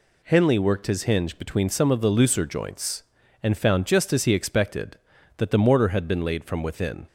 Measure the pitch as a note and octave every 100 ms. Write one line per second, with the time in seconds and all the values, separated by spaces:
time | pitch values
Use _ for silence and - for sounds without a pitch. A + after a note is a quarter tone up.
0 | _ _ - E3 E3+ A2 G2 G2 - G2
1 | - G2+ E2+ - - G#2 F#2+ - D3 B2
2 | A2 G#2 B2+ - D2+ C#2 G1+ G1+ - -
3 | _ _ _ _ A2 G#2 A2+ F#2+ F#2+ F#3
4 | - C#3 - G2 - A2+ G2+ C2+ G1+ -
5 | _ _ _ - A2 G#2+ A2 C3 G#2 G2
6 | E2+ F2 E2 E2 - E2+ D#2+ - E2+ G1+
7 | -